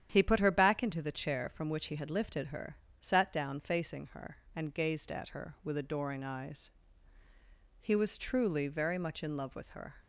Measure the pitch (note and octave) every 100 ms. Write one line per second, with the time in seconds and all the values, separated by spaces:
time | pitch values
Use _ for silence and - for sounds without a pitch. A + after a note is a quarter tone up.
0 | - G3+ F#3+ A3 G3 F3+ F#3+ G#3+ D3 D#3+
1 | D3 - - C3 B2 - D#3 D#3 - D3+
2 | C#3+ F3+ A3+ D3 C3+ C#3+ - - - -
3 | - F#3 F#3 D#3+ C#3 C#3 - E3+ D#3+ C#3
4 | C#3 - - - - - D#3 D3+ D#3+ D#3
5 | - D3+ - - - - D#3 D3 C#3 D3+
6 | C#3+ C3+ C3+ C3 C#3+ D3 - - - -
7 | - - - - - - - - - G#3
8 | G#3 - - B3+ A3+ D3+ C#3+ D3+ D#3 F3+
9 | E3+ - D#3 D3 C3+ - - - - -